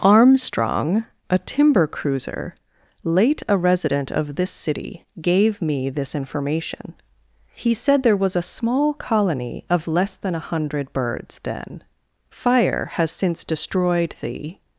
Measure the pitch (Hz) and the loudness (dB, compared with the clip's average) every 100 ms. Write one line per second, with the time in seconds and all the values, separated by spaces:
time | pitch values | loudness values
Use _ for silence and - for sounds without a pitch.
0 | 196 214 254 262 - - 113 80 143 208 | 6 8 8 6 2 -2 0 0 0 -2
1 | 226 _ _ 185 - - 294 226 156 - | -4 _ _ -2 0 2 4 4 2 -2
2 | 147 135 - - 156 - _ _ _ _ | -2 -2 -4 -6 -8 -12 _ _ _ _
3 | 165 170 240 302 - 196 180 180 - 143 | 0 2 2 0 0 2 4 2 2 0
4 | 165 - 147 147 180 - - 139 - - | 0 -2 -2 -2 -2 -2 -2 -4 -6 -12
5 | _ - 175 185 214 202 156 143 131 139 | _ -6 0 2 2 2 -2 0 -2 -2
6 | 135 147 135 147 143 160 - - - - | -4 -4 -4 -4 -2 -2 -4 -10 -12 -16
7 | _ _ _ _ _ - 233 226 - 277 | _ _ _ _ _ -4 0 2 2 4
8 | 247 202 190 180 - - 226 262 294 294 | 4 2 2 0 -4 -4 -2 0 0 -2
9 | - 220 202 135 123 - _ 175 165 160 | -2 0 2 -2 -4 -8 _ -2 0 -2
10 | 190 - 190 165 - 160 151 147 139 139 | -2 -4 -6 -6 -4 -4 -2 -4 -4 -4
11 | 120 - - - - - - 165 _ _ | -2 -4 -10 -10 -8 -8 -10 -14 _ _
12 | _ _ _ - 240 254 160 60 - - | _ _ _ -4 0 2 2 0 -4 -2
13 | 160 - 185 165 - 160 - 185 180 175 | -2 0 -2 -2 -4 -4 -2 0 0 0
14 | 170 - 123 120 156 190 _ | -2 -4 -8 -6 -10 -12 _